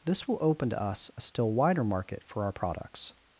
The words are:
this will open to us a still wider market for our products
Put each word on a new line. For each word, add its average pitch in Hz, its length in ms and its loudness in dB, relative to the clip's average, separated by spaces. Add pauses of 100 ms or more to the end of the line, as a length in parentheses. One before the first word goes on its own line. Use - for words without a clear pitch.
this 185 240 0
will 247 120 2
open 151 300 2
to 107 120 -2
us 104 360 -2
a - 40 -10
still 113 320 0
wider 143 320 4
market 95 400 -2
for 107 200 -4
our 98 80 0
products - 640 -6 (260)